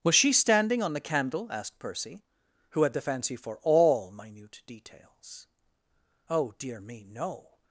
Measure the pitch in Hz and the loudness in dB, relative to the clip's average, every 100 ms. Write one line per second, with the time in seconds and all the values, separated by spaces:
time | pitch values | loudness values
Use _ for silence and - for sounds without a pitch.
0 | - - 277 262 - 214 214 247 185 147 | 4 4 4 4 4 4 4 0 0 -4
1 | - 151 135 160 226 110 101 _ 110 90 | -2 -2 0 -4 -6 -8 -10 _ -10 -8
2 | 110 180 _ _ _ _ _ 160 147 131 | -10 -14 _ _ _ _ _ 2 2 2
3 | 147 131 - 120 117 110 160 156 170 123 | -4 -4 -6 -8 -10 -4 4 6 6 4
4 | 92 104 110 107 104 - - 113 - 71 | -2 -14 -16 -18 -20 -20 -18 -18 -18 -20
5 | - _ - - - _ _ _ _ _ | -20 _ -20 -20 -20 _ _ _ _ _
6 | _ _ _ 165 123 - 131 113 101 117 | _ _ _ -2 -2 -8 -12 -12 -14 -16
7 | 98 107 180 123 - _ _ | -16 -8 -8 -8 -18 _ _